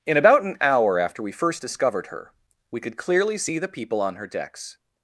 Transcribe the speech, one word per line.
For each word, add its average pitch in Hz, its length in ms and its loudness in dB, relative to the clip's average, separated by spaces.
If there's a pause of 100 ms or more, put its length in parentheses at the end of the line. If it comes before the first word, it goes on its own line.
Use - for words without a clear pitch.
In 156 100 4
about 196 240 8
an 196 180 -6
hour 117 380 4
after 87 240 -2
we 98 100 -6
first 165 300 -4
discovered 117 480 -2
her, - 240 -14 (400)
we 120 80 -6
could 113 160 -10
clearly 202 420 0
see 160 220 -6
the 185 80 -6
people 113 320 -6
on 95 160 -2
her 101 120 -12
decks. - 500 -10 (260)